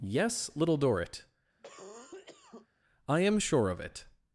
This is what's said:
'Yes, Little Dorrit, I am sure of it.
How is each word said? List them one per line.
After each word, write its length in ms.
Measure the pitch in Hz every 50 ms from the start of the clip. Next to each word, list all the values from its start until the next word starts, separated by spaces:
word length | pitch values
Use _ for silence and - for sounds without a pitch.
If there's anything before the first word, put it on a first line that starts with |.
| 110
'Yes, 460 | 95 104 139 202 233 240 - - - -
Little 220 | 147 165 170 160
Dorrit, 480 | 143 143 131 107 90 85 - - - - _ _ _ _ _ _ _ - - - - 190 196 214 233 247 277 349 381 - - - - - - - 226 - _ _ _ _ _ _ _ _ -
I 120 | 147 165
am 180 | 185 202 214
sure 320 | 208 - - 160 135 107 95
of 100 | 90 80
it. 260 | 78 76 - - - - _ _ _ _